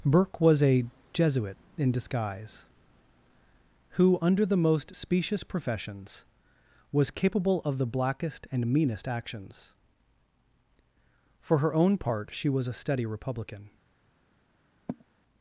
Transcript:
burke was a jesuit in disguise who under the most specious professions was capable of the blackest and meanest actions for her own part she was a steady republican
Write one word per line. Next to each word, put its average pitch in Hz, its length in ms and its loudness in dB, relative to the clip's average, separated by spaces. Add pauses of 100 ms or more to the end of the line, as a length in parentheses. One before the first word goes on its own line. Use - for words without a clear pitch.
burke 160 380 4
was 160 220 6
a 131 220 4 (280)
jesuit 131 440 0 (200)
in 135 140 2
disguise 110 720 -6 (1200)
who 180 320 4
under 185 260 2
the 190 100 0
most 160 400 0
specious - 480 -2
professions 104 840 -8 (680)
was 143 180 2
capable 190 540 0
of 139 140 -2
the 131 80 0
blackest 131 640 -4
and 120 140 -2
meanest 127 420 0
actions - 680 -10 (1700)
for 156 200 2
her 143 140 0
own 180 220 4
part 107 360 -4
she - 180 -2
was 131 180 0
a 120 60 -6
steady 127 320 -2
republican 107 640 -10 (1700)